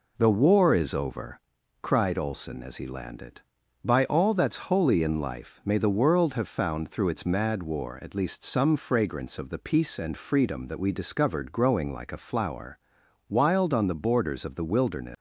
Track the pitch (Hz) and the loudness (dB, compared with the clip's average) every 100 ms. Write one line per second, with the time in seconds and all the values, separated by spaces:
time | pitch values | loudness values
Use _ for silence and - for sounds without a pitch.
0 | _ - 113 104 147 202 180 98 73 80 | _ 4 4 6 6 8 6 4 2 -2
1 | 67 - 57 - _ _ _ _ - 127 | -4 -6 -12 -14 _ _ _ _ 0 2
2 | 95 85 73 67 - 60 64 - 65 65 | 2 0 -4 -6 -10 -10 -10 -10 -8 -8
3 | 60 57 60 - _ _ _ _ - 123 | -10 -12 -14 -18 _ _ _ _ 0 2
4 | 135 147 202 190 131 - - 190 160 90 | 2 2 2 2 0 -2 -2 2 4 4
5 | 78 78 71 62 - - 101 104 104 98 | 2 0 -2 -6 -14 -8 -2 2 2 2
6 | 139 180 165 123 101 - 92 78 80 - | 2 4 2 -2 -6 -2 -2 -2 -4 0
7 | 92 76 87 92 110 110 80 76 62 62 | 0 0 0 0 0 -2 -4 -4 -4 -8
8 | 76 98 92 - - 131 147 151 - 120 | -8 -4 -4 -4 -4 0 2 0 0 0
9 | 101 78 65 - 67 82 - 151 156 - | 0 -4 -8 -10 -8 -8 0 0 0 -4
10 | 80 76 - 143 113 67 64 76 95 92 | -6 -6 -2 0 0 -2 -8 -2 -2 -2
11 | 90 - 143 80 67 113 127 104 71 62 | -4 -2 0 -2 -6 0 2 2 -2 -6
12 | 62 78 - 120 95 60 60 73 _ _ | -10 -12 -6 -4 -4 -6 -14 -18 _ _
13 | _ _ _ 107 147 190 180 123 98 80 | _ _ _ 2 4 2 2 2 2 0
14 | 110 120 80 67 73 67 80 110 127 78 | 2 2 0 -4 -6 -6 0 2 2 -2
15 | 62 60 | -8 -12